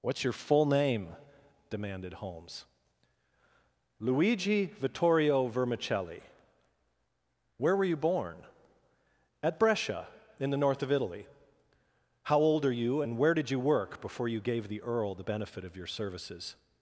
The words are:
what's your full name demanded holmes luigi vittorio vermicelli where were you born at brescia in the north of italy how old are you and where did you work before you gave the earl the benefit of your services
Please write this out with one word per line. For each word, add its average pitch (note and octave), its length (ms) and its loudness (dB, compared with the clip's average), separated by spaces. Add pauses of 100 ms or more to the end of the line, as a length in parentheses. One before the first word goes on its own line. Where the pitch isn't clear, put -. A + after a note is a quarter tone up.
what's - 220 -4
your B2 100 0
full D3+ 320 4
name C3 500 2 (540)
demanded F#2+ 440 -6
holmes F2 520 -12 (1300)
luigi F#3+ 680 2
vittorio D3 800 2
vermicelli A2+ 800 -2 (1300)
where D#3+ 180 2
were G3 100 2
you E3+ 120 0
born C#3 500 -2 (960)
at D#3+ 160 0
brescia - 480 2 (320)
in C3+ 100 -2
the C#3 80 0
north C#3 240 2
of C3 100 -2
italy G#2 360 -2 (960)
how D3+ 160 4
old D#3 260 4
are C3 80 4
you A#2+ 300 0
and A#2 140 -4
where D#3 180 4
did C#3 160 -2
you C3+ 80 0
work B2 420 0
before A#2+ 260 -6
you A2+ 140 -4
gave A#2 280 -2
the G#2 120 -8
earl A#2 320 -2
the F#2 100 -10
benefit G#2 440 -6
of F2+ 120 -14
your F2+ 120 -10
services F2+ 680 -10 (260)